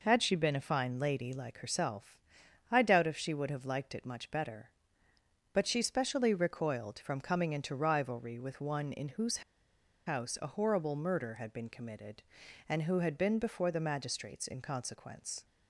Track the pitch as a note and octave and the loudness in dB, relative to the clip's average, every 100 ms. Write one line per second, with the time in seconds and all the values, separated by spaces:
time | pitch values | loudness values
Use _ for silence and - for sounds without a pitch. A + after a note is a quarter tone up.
0 | G#3+ A#3+ - F3 D#3 C#3 - D3 B2 B2 | 6 4 4 2 2 0 0 0 0 0
1 | D3 C3+ B2 C3 A#2+ - - - D#3 G2+ | 0 0 -4 -8 -10 -10 -6 -2 -2 -2
2 | - - _ - - - _ A#3+ A3 F#3 | -14 -20 _ -20 -20 -20 _ 4 8 8
3 | D#3+ D3+ - D3 C#3 C#3 C3 C3 - - | 6 -2 -4 -2 -2 -4 -2 -4 -4 -10
4 | B2 A#2+ - D#3 D3+ A2 - _ _ _ | -8 -8 -4 -4 -4 -8 -16 _ _ _
5 | _ _ _ _ _ G3+ G3 A#3+ A3 - | _ _ _ _ _ 0 2 0 2 0
6 | C4 C#4+ A#3+ F#3+ F3 - D#3 B2+ G#2 - | 2 4 4 6 2 2 0 0 -4 -10
7 | - C#3 - F3+ E3+ D3 - C3+ D#3 D3+ | -4 -4 0 2 2 0 -4 0 2 2
8 | B2+ A#2+ A#2+ A#2 C3 C3 C#3+ D3 D3 - | 2 -4 -6 -8 -8 -6 -4 -2 -4 -4
9 | C#3+ - A#3 - - _ _ _ _ _ | -6 -2 -2 -2 -8 _ _ _ _ _
10 | - C#3 A#2+ - D3 - G#3+ G3+ D#3 D3 | -4 -4 -4 -6 -6 0 2 2 0 -2
11 | E3 F3+ A#2 A2+ A2+ B2 A2+ - A#2 G#2+ | 0 0 -2 -6 -8 -6 -8 -10 -12 -10
12 | G#2 - _ - - - - D#3+ D#3 F#3 | -12 -16 _ -20 -20 -20 -4 -2 2 2
13 | E3+ C#3+ F#3+ A3 A3+ - F3+ E3 D#3 C#3+ | 2 2 2 2 0 0 0 2 0 -2
14 | B2+ - G#2+ - - B2+ C3+ C3 - A2+ | -4 -6 -8 -10 -10 -8 -4 -4 -6 -10
15 | - - - - - _ | -14 -14 -12 -12 -14 _